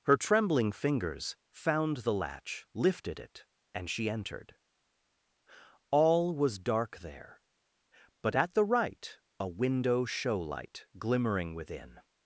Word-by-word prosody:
Her 140 -1 +7
trembling 165 - +4
fingers 125 - -2
found 155 -1 0
the 120 - 0
latch 100 -2 -5
lifted - - 0
it - - -16 0.3
and 90 -1 -6
she 110 +5 -1
entered. 105 -1 -7 1.4
All 165 +4 +5
was 140 -8 +1
dark 110 +2 -1
there; 80 -5 -15 0.8
but - - 0
at 175 - +3
the 215 0 +5
right 240 +1 -1 0.2
a 95 - -3
window 125 +5 +1
show 105 -2 -1
light 75 -4 -9
glimmering 110 -8 0
within. 75 -6 -11
120 Hz, 120 wpm, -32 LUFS, 95-150 Hz, 1.4 s, Her